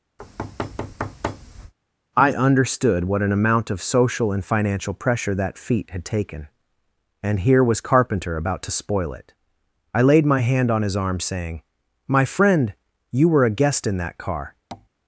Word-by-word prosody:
I - - +7
understood 130 -7 +2
what 100 +2 0
an 100 - +1
amount 110 +2 +2
of 90 -4 -7
social 125 -3 +1
and 100 -1 -4
financial 100 -1 -2
pressure 120 -5 -1
that 95 -2 -4
feat - - -3
had 90 -2 -9
taken; 90 -8 -5 0.8
and 105 -1 -1
here 130 +6 +5
was 115 -3 +1
Carpenter 105 -10 +1
about 90 +3 -4
to - - -7
spoil 90 -7 -3
it! - - -19 0.6
I 120 - +2
laid 145 +4 +7
my 140 -2 +3
hand 130 0 +1
on 110 -1 +1
his 100 -1 -3
arm, 95 -2 -2
saying: 85 -3 -6 0.4
"My 135 0 +3
friend, 160 - +2 0.4
you 145 +7 +4
were 150 -6 +5
a 120 - +3
guest 135 +2 +1
in 95 -3 -2
that 85 -1 -6
car. - - -8
105 Hz, 155 wpm, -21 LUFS, 95-130 Hz, 0.8 s, I